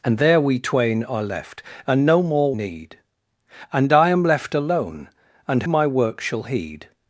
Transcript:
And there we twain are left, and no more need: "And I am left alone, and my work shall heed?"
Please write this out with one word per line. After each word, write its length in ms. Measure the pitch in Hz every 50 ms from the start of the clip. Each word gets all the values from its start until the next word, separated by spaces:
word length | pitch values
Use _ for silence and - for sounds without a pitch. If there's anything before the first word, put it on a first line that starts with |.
| -
And 140 | 131 113
there 240 | 110 143 160 170 165
we 180 | 143 139 135 127
twain 440 | 131 - - 131 120 117 110 110 117
are 200 | - 127 110 107
left, 380 | 101 95 82 - - - - - - - - -
and 200 | - 131 135 139
no 180 | 151 165 180 180
more 300 | 165 151 147 143 139
need: 480 | 135 107 104 95 82 80 80 - - _ _ _ _ _ _ _ _ _ _ _ - - - _
"And 200 | - 139 135 135
I 180 | 151 151 160 175
am 120 | 180 180
left 320 | 175 165 156 143 - - -
alone, 540 | 147 143 151 175 165 117 85 78 76 69 - _ _ _ _ _ _ _ -
and 160 | 135 123 98
my 220 | 175 160 151 151
work 340 | 147 131 131 120 113 113 -
shall 220 | - - 120 110 107
heed?" 440 | 120 135 110 82 78 78 78 - _ _ _ _